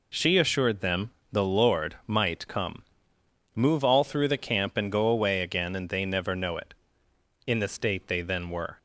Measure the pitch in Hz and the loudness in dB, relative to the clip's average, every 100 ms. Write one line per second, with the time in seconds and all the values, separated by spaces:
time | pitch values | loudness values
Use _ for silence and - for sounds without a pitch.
0 | _ - 165 185 156 - 127 101 92 87 | _ 0 2 4 4 2 2 2 0 -2
1 | 107 _ _ 107 95 95 117 85 78 - | -4 _ _ 0 2 4 4 4 -2 -8
2 | - 107 95 82 - 107 87 80 _ _ | -2 0 0 -4 -6 -6 -6 -8 _ _
3 | _ _ _ _ _ - 131 160 131 131 | _ _ _ _ _ 0 2 4 4 4
4 | 143 147 143 139 - 107 98 - 101 104 | 2 0 0 0 0 0 0 -2 0 0
5 | 110 117 104 95 90 92 87 95 90 95 | 2 2 2 0 -2 -4 -4 -4 -4 -4
6 | 95 95 90 92 90 82 - - _ _ | -2 -2 -2 -4 -4 -6 -10 -20 _ _
7 | _ _ _ _ - 117 101 - 113 95 | _ _ _ _ -4 -2 -2 -2 -4 -4
8 | - 90 87 90 87 85 87 - | -4 -6 -2 -6 -4 -6 -6 -8